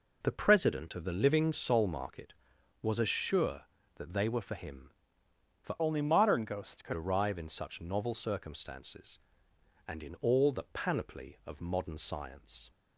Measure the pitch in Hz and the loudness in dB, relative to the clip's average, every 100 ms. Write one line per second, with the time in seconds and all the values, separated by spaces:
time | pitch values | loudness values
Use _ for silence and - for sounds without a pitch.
0 | _ _ - - - 208 - 71 80 - | _ _ -4 2 6 8 6 0 -6 -6
1 | 85 87 135 156 160 - - 117 101 73 | -2 2 4 4 2 0 2 4 4 0
2 | 67 - - - _ _ _ _ 110 107 | -6 -10 -16 -20 _ _ _ _ -2 0
3 | 110 - - 190 110 69 - _ _ - | 0 0 0 2 2 -2 -14 _ _ -12
4 | 80 95 110 117 - 104 82 67 64 _ | -4 0 0 0 -4 -8 -8 -10 -16 _
5 | _ _ _ _ _ _ - - 160 151 | _ _ _ _ _ _ -8 -2 0 2
6 | 147 165 214 147 110 104 - - - 82 | 4 6 6 4 0 -4 -6 -10 -6 -4
7 | 87 95 104 90 78 - 73 - 85 101 | 2 2 2 -2 -6 -6 -8 -8 -2 -2
8 | 117 113 117 98 80 76 - 67 - - | -2 -4 -2 -4 -4 -8 -8 -10 -12 -14
9 | - - _ _ _ _ _ _ - 82 | -16 -18 _ _ _ _ _ _ -10 -8
10 | 73 87 113 127 143 131 - - 185 143 | -8 -2 2 4 4 2 -8 -4 -2 -2
11 | - 67 67 - - 87 87 92 87 78 | -4 -12 -12 -14 -14 -8 -2 -2 -2 -4
12 | - 76 67 71 - - - _ _ | -4 -4 -6 -12 -12 -12 -12 _ _